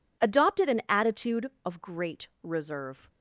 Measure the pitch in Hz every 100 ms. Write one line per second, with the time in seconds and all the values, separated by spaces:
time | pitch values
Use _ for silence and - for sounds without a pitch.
0 | _ _ 226 277 330 - 359 233 - 202
1 | 226 214 240 233 262 _ 180 175 - 170
2 | 170 - - _ 170 160 147 143 135 135
3 | - _